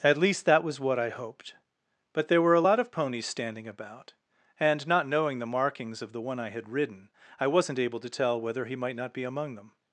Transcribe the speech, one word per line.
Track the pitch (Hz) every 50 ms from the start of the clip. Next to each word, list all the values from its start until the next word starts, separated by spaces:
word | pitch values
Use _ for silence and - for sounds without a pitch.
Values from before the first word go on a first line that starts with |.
| -
At | 147 147
least | 147 175 202 185 - -
that | 175 156 160 160
was | 165 131 131
what | 135 135 131
I | 120 117 117
hoped; | 101 120 123 110 113 - - - - _ _ _ _ _ _ _ _ _ _ _
but | _ 156 156
there | - 175 170
were | 170 170 170
a | 170 165
lot | 190 208 233
of | 247 240
ponies | - 165 151 131 123 117 110
standing | - - - 123 113 110 110 110
about, | 110 101 - 107 104 110 - 120 - _ _ _ _ _ _ _ _ _
and, | _ 156 151 151 147 139
not | 160 175 180 147 135
knowing | 147 156 160 147 135 123
the | 120 117
markings | 123 127 135 143 139 - 127 113 113 -
of | 123 104
the | 113 117
one | 113 131 131 123
I | 117 107
had | 101 117 110 104
ridden, | 117 143 147 120 101 95 98 _ _ _ - - - -
I | 135 139
wasn't | 151 180 175 - 139 127
able | 123 120 117 113
to | 117 120
tell | - - 135 120 120 117
whether | 117 113 113 131 123
he | 117 131
might | 127 127 127 127
not | 117 127 123
be | - 131 127
among | 127 131 143 151 143 120
them. | 101 104 110 _ _ _ _